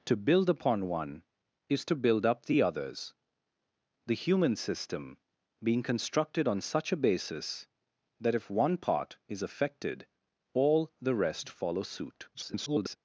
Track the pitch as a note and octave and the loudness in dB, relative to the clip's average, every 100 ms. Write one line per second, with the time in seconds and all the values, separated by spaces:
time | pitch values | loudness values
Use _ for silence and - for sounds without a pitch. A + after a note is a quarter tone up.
0 | - G#2+ G#2 F3+ F3+ D#3 C#3 G#2+ F#2 E2+ | 2 2 4 4 4 2 2 2 0 -2
1 | D2+ D2+ _ _ _ _ _ C#3+ - D#3 | -4 -10 _ _ _ _ _ -4 0 2
2 | A#2+ A2 A2 B2+ - D3 F#2+ D2+ C2+ - | 4 4 2 0 0 4 4 0 -8 -8
3 | - _ _ _ _ _ _ _ _ _ | -14 _ _ _ _ _ _ _ _ _
4 | - A2+ - F#3+ D#3 G#2 - E2+ - D#2+ | -4 -2 2 4 4 2 -2 -6 -4 -8
5 | C2+ C2+ _ _ _ _ A2+ A#2+ A#2+ A#2 | -8 -18 _ _ _ _ 0 0 0 -2
6 | - - D#3 - C3+ G2+ - D#3 - E3 | 0 -2 -2 0 0 0 -2 -4 -2 2
7 | B2 F2+ - D#2 - - - _ _ _ | 2 2 -2 -8 -8 -12 -14 _ _ _
8 | _ _ A#2 A#2 - G2+ C#3 F3+ - D#2 | _ _ 0 0 -2 0 2 2 0 0
9 | - - _ G2 F#2+ - C#3+ _ D#2 B1+ | -2 -14 _ -8 -8 -2 -4 _ -8 -8
10 | - _ _ _ _ C3 C#3+ D#3 D#3+ _ | -12 _ _ _ _ 2 4 4 0 _
11 | B2+ A#2+ E2+ D#2 - - F2+ F2 G#2 - | -2 2 0 -2 -12 -6 -2 -2 -4 -8
12 | E2 _ - - - - - D3+ F#3 - | -10 _ -20 -14 -10 -8 -2 -2 -2 -8